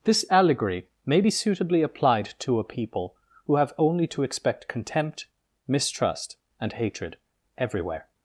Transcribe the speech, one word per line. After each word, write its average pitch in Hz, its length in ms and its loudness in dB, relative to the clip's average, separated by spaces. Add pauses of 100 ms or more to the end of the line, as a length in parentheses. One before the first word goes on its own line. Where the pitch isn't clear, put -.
This 220 280 2
allegory 127 560 4 (180)
may 151 160 4
be 208 100 4
suitably 180 540 0
applied 123 580 0
to 120 200 0
a 104 40 -4
people 107 520 -8 (300)
who 147 100 2
have 147 220 0
only 165 300 2
to - 140 -4
expect - 460 -4
contempt, 151 600 -6 (400)
mistrust, - 720 -2 (240)
and 110 140 -4
hatred, 101 420 -6 (420)
everywhere. 87 500 -6 (160)